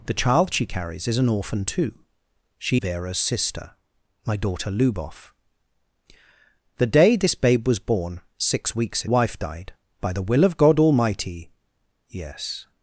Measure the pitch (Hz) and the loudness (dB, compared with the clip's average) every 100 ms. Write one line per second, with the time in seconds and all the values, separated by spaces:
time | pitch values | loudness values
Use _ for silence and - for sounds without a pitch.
0 | - 104 123 139 180 - 117 92 87 85 | -4 -2 2 2 2 -2 -4 -4 -6 -6
1 | - 117 127 107 - 104 98 - 135 - | -4 0 0 0 -2 -4 -4 -2 -4 -6
2 | _ _ _ _ _ _ - - - 87 | _ _ _ _ _ _ -2 -2 0 -4
3 | 90 92 - 117 - - - _ _ _ | -6 -6 -4 -4 -4 -8 -14 _ _ _
4 | _ _ - 104 104 90 104 101 131 92 | _ _ -6 -2 -2 -4 -4 0 0 0
5 | 76 - - _ _ _ _ _ _ _ | -10 -14 -20 _ _ _ _ _ _ _
6 | _ - _ _ _ _ _ - 120 147 | _ -20 _ _ _ _ _ -2 2 6
7 | 190 233 180 - 123 123 120 110 - 107 | 6 4 0 0 2 2 2 -2 0 -2
8 | 87 87 _ _ - 123 - 113 117 - | -2 -10 _ _ -4 -4 -4 -4 -4 -4
9 | 110 120 117 - 80 80 92 - _ _ | 0 0 0 -4 -10 -10 -16 -20 _ _
10 | 95 92 98 123 185 165 147 156 156 135 | -6 -4 0 4 4 6 6 8 6 6
11 | 113 101 98 85 80 _ _ _ _ _ | 2 -2 -8 -10 -16 _ _ _ _ _
12 | _ 92 76 - - - - _ | _ -12 -12 -12 -12 -12 -16 _